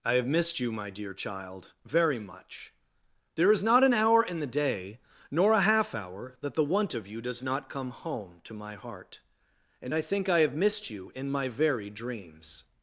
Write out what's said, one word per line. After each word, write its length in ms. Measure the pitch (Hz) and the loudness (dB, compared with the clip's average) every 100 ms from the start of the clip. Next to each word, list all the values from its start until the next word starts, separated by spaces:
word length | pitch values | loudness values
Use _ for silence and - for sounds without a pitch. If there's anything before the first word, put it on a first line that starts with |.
"I 100 | 117 | 2
have 120 | 127 | 0
missed 340 | 120 160 160 - | 2 0 2 0
you, 120 | 123 | -2
my 180 | 110 101 | -4 -8
dear 240 | 98 101 | -8 -8
child, 600 | 95 113 98 92 95 - _ | -6 -6 -6 -8 -12 -16 _
very 320 | - 165 165 123 | 0 2 2 0
much. 560 | 98 85 - - - _ _ _ _ _ _ | -6 -14 -14 -16 -16 _ _ _ _ _ _
There 160 | - 185 | 0 4
is 100 | 214 | 4
not 220 | 208 247 | 4 6
an 100 | 262 | 6
hour 300 | 233 220 226 | 6 6 4
in 140 | 190 170 | 4 -2
the 80 | 143 | -2
day, 520 | 135 143 104 95 110 _ - - | 0 0 0 -6 -12 _ -20 -4
nor 240 | 151 202 | 2 4
a 80 | 220 | 4
half 320 | 185 220 208 | 4 2 0
hour, 440 | 110 92 92 127 - | -4 -6 -8 -12 -6
that 140 | 143 | -2
the 80 | 160 | 0
want 320 | 143 190 208 | 2 2 2
of 120 | 117 98 | 0 -2
you 140 | 110 | -6
does 220 | 123 123 | -4 -4
not 260 | 131 139 - | -2 -2 -2
come 220 | 143 127 | -6 -6
home 500 | 120 165 127 95 85 | -6 -4 -4 -6 -14
to 80 | - | -12
my 200 | 107 104 | -10 -10
heart; 460 | 104 120 95 98 - _ _ _ _ _ _ | -10 -10 -10 -12 -20 _ _ _ _ _ _
and 120 | 127 | -4
I 100 | 160 | -2
think 280 | 156 202 185 | 0 -2 2
I 100 | 170 | 4
have 160 | 151 | 4
missed 340 | 139 208 - - | 4 2 2 -2
you 220 | 104 92 | -8 -8
in 140 | 131 139 | -8 -4
my 200 | 139 131 | -2 -2
very 420 | 117 156 123 104 | 0 2 2 -4
dreams. 720 | 104 120 117 87 80 - - _ _ | -8 -8 -8 -12 -12 -12 -12 _ _